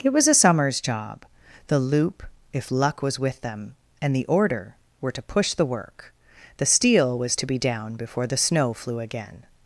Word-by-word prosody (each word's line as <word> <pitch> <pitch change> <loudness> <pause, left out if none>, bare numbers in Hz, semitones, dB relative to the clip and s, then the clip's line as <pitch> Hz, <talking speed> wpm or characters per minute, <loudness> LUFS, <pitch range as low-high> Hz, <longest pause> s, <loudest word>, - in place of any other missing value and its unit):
It 270 - +3
was 305 +1 +5
a 305 - +6
summer's 160 - +6
job, 110 -4 -7 0.4
the 150 - +2
loop 150 +7 0 0.3
if 135 -3 -7
luck 140 +3 0
was 135 -1 -3
with 130 -1 -4
them 105 -3 -10 0.3
and 145 -2 -1
the 130 - -1
order 200 +6 0 0.3
were - - -4
to - - -10
push 205 -2 -1
the 170 - +1
work, 125 -6 -10 0.4
the 140 - -3
steel 140 - +5
was 125 0 -1
to 130 - -3
be 130 -1 -2
down 115 -3 -4
before 120 +2 -6
the 135 - -4
snow 135 -6 +2
flew 120 +1 -8
again. 115 -1 -11
130 Hz, 195 wpm, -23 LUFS, 120-150 Hz, 0.4 s, a